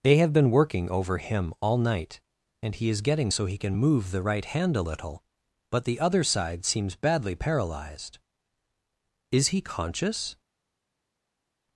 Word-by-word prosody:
They 140 +2 +8
have 165 -1 +5
been 150 -5 +6
working 120 - +3
over 90 0 -1
him 95 -7 -3
all 110 +4 +2
night, 115 -9 -2 0.4
and 110 -1 -4
he 115 +3 -2
is 105 -2 -1
getting 150 +1 +1
so 100 +1 +1
he 95 +2 -5
can 100 -1 -3
move 125 -5 +2
the 95 -1 -2
right 105 0 -1
hand 170 +2 0
a - - 0
little, 80 -4 -7 0.5
but 125 +1 -1
the 120 +2 -2
other 175 +1 +3
side 85 -7 0
seems 100 -5 0
badly 145 - 0
paralyzed." 80 - -4 1.1
"Is 135 +7 +4
he 195 - +1
conscious?" 95 - -4
110 Hz, 160 wpm, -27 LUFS, 95-145 Hz, 1.1 s, They